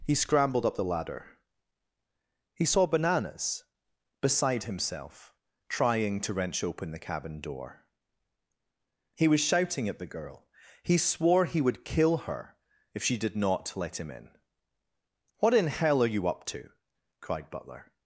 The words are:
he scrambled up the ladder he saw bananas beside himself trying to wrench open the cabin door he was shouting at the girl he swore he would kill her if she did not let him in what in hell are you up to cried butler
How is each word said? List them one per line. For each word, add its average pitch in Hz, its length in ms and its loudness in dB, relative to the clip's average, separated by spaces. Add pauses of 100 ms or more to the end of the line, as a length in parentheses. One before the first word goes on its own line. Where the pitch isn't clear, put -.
he 147 120 2
scrambled 135 500 2
up 110 100 2
the 101 80 -2
ladder 82 540 -4 (1160)
he 170 100 2
saw 190 220 4
bananas 156 760 -2 (560)
beside 131 440 0
himself 80 720 -8 (360)
trying 110 520 0
to 104 120 -4
wrench 92 300 -2
open 87 280 -4
the 80 80 -10
cabin 78 400 -8
door 67 480 -10 (1300)
he 165 120 2
was 151 140 6
shouting 175 460 0
at 98 120 -6
the 90 60 -6
girl 78 420 -12 (360)
he 175 140 2
swore 175 480 4
he 156 160 0
would 127 240 0
kill 160 320 2
her - 400 -8 (360)
if 107 100 -6
she 123 140 0
did 104 180 -2
not 98 420 0
let 87 220 -6
him 78 120 -8
in 57 200 -16 (1040)
what 226 160 4
in 202 140 4
hell 143 360 2
are 117 40 4
you 104 200 0
up - 180 -2
to - 260 -10 (480)
cried 80 300 -6
butler - 420 -12 (140)